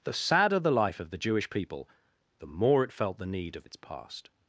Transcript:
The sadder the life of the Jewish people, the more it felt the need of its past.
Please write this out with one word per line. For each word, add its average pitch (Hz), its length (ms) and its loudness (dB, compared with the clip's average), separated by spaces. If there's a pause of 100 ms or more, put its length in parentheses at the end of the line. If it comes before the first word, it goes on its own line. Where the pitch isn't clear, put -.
The 120 100 -6
sadder 196 460 4
the 160 120 2
life 107 280 2
of 82 120 -8
the 92 60 -8
Jewish 110 320 0
people, 78 380 -6 (520)
the 78 80 -14
more 117 360 4
it 127 80 -4
felt 98 280 -4
the 95 60 -8
need 90 300 -6
of 78 140 -14
its - 140 -20
past. - 520 -16 (200)